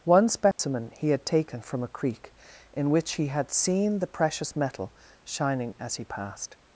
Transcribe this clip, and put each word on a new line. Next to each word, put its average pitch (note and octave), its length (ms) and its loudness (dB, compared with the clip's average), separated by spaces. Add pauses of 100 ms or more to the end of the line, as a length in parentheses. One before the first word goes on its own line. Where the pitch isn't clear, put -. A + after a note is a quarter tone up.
One F#3+ 260 8
specimen C3+ 680 0
he D3+ 120 0
had C#3 180 2
taken D#3 340 0
from B2 220 -4
a A#2+ 40 -4
creek, - 460 -6 (400)
in C#3+ 160 0
which D#3+ 240 2
he D3+ 140 -2
had C#3 240 -4
seen G3+ 480 0
the F#3 80 -2
precious - 480 -2
metal C3 380 -2 (300)
shining C3 560 -4
as A#2+ 180 -8
he A#2 80 -10
passed. - 520 -10 (180)